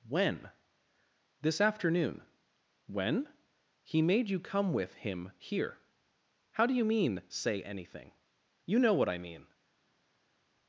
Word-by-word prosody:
"When?" - - 0 0.9
"This 155 +2 +1
afternoon, 180 -5 +2 0.6
when 295 +3 -1 0.5
he 160 -1 +2
made 200 +7 +3
you 190 -2 0
come 195 +1 0
with 95 -7 -1
him 95 -2 -7
here?" - - -4 0.7
"How 225 - +4
do 260 - +1
you 240 -3 +3
mean, 185 - +1
'say 100 +1 -2
anything'?" 95 -3 -12 0.5
"You 215 +7 +2
know 230 -4 +6
what - - +3
I 90 - -1
mean." 85 -2 -13
170 Hz, 125 wpm, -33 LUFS, -, 0.9 s, know